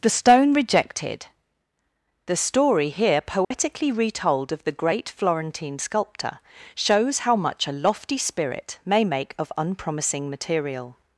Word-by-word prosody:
THE 225 - +4
STONE 250 +5 +7
REJECTED 285 -5 +1 1.0
The 180 - -1
story 255 - +3
here 150 -4 +2
poetically 270 - -2
retold 185 - -1
of 155 - -6
the - - -2
great 160 +3 -2
Florentine 160 -5 -3
sculptor 210 +7 -4 0.4
shows 235 +5 +2
how 240 - +5
much 195 - -1
a 145 - -5
lofty 205 - -1
spirit - - -4
may 205 +4 +3
make 135 -9 -3
of 155 - -5
unpromising 150 -4 -3
material. 140 -5 -5
185 Hz, 130 wpm, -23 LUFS, 150-230 Hz, 1.0 s, STONE